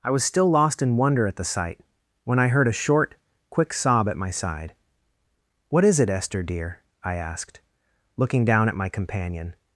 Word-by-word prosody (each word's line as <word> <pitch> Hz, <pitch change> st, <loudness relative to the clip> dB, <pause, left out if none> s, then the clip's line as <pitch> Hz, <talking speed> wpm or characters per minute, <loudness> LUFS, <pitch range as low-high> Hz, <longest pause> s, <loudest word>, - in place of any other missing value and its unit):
I 130 Hz, -, -2 dB
was 135 Hz, -2 st, +1 dB
still 185 Hz, +5 st, +3 dB
lost 155 Hz, -3 st, +3 dB
in 125 Hz, -3 st, +1 dB
wonder 130 Hz, -4 st, +3 dB
at 95 Hz, -, -6 dB
the 95 Hz, -, -8 dB
sight 85 Hz, -1 st, -4 dB, 0.4 s
when 125 Hz, +1 st, +1 dB
I 125 Hz, -, +4 dB
heard 135 Hz, +1 st, +4 dB
a 115 Hz, -, +1 dB
short, 150 Hz, +5 st, +1 dB, 0.4 s
quick 165 Hz, -2 st, 0 dB
sob 120 Hz, -5 st, +2 dB
at -, -, -5 dB
my 95 Hz, 0 st, -6 dB
side. 80 Hz, -4 st, -6 dB, 1.0 s
"What 170 Hz, +6 st, +4 dB
is 205 Hz, -7 st, +5 dB
it, 125 Hz, -6 st, +3 dB
Esther, 95 Hz, +1 st, -3 dB
dear?" 85 Hz, 0 st, -8 dB, 0.2 s
I 90 Hz, -1 st, -4 dB
asked, 85 Hz, 0 st, -9 dB, 0.6 s
looking 130 Hz, -1 st, +1 dB
down 110 Hz, -1 st, +4 dB
at 110 Hz, -, -1 dB
my 95 Hz, 0 st, -4 dB
companion. 90 Hz, -4 st, -7 dB
110 Hz, 190 wpm, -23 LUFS, 90-135 Hz, 1.0 s, is